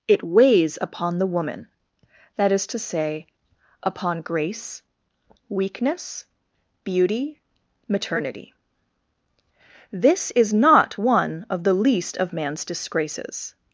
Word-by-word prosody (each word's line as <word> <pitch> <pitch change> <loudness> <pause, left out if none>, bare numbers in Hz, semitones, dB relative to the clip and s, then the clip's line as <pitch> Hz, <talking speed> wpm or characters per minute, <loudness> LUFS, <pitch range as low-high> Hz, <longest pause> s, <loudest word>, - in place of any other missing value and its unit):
It 420 -2 +4
weighs 180 - +5
upon 175 +1 -4
the 190 - +2
woman, 175 -4 -4 0.7
that 200 -2 +3
is 195 0 +1
to 235 - -5
say, 155 -5 -4 0.6
upon 175 -3 -3
grace, 165 +8 -5 0.7
weakness, 215 - -4 0.6
beauty, 210 +10 -1 0.5
maternity. 210 -1 -4 1.4
This 265 - +2
is 225 -3 +3
not 290 +2 +6
one 220 -5 +1
of 180 -3 -4
the 195 - +4
least 205 -2 +1
of 185 0 -2
man's 155 -2 -4
disgraces. 160 -3 -5
195 Hz, 105 wpm, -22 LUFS, 170-230 Hz, 1.4 s, not